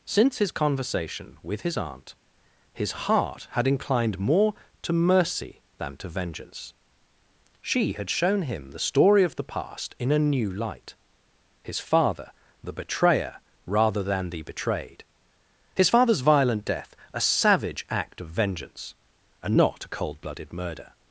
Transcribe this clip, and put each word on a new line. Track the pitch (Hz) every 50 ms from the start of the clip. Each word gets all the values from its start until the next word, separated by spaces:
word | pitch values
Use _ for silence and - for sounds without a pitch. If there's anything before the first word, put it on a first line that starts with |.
| _
Since | - - 202 233 269 - -
his | 214 180
conversation | - - 151 151 139 131 127 - - 92 82 82 - - 95 - - - -
with | 82 101 -
his | - - -
aunt, | - 85 76 65 67 _ - - _ _ _ _ _ _ _ _ _ _ _ _
his | - 107 104
heart | - - - - 220 190 117 73 67 - - -
had | - 123 123
inclined | 135 139 135 - - 135 120 117 113 95 87
more | 98 113 156 190 214 214 208 - - _ _ _
to | - - 170
mercy | 165 170 180 185 190 170 - - - - 62 - _ _ _ _
than | _ 82 71 69
to | - - 90
vengeance. | 80 95 90 87 80 - - - - - - - _ _ _ _ _ _ _ _ _ _ _ _ _ _ _ _ _ _
She | - - - 254 226 117 90
had | - 101 -
shown | - - 170 185 208 202 170
him | 127 98 76 67 67
the | 71 - -
story | - - 135 160 196 208 202 185
of | 170 -
the | - -
past | - - - 76 - - - - - - _
in | 127 127
a | 147 151
new | 151 147 143 131 110 101
light, | 92 98 113 107 76 60 _ - - _ _ _ _ _ _ _ _ _ _ _ _ _
his | _ - - -
father, | - - - 165 151 113 92 - - - - _ _ _ _ _ -
the | 90 85
betrayer | - 85 - - - - 175 156 107 76 65 - - _ _ _ _ _
rather | - 98 104 113 110 101 104
than | 95 98 98 95 92 90
the | 87 82
betrayed, | 76 - 78 - - 120 104 85 69 - - - - _ _ _ _ _ _ _ _ _ _ _ _ _ _
his | - 185
father's | - - 240 254 240 214 143
violent | 127 151 151 143 139 123 113 107 104
death | - 92 76 - - - _ - -
a | - 117
savage | - - - - - 214 202 151 110 87 78 - - _
act | 117 104 90 - - -
of | 90 80
vengeance, | 82 113 107 101 92 82 69 67 _ - - - - _ _ _ _ _ _ _ _ _
and | - 98 107
not | 135 156 85 - - -
a | -
cold | - - 92 78 76 -
blooded | - 76 73 - 78 76
murder. | 82 87 90 87 80 - - - _ _ _ _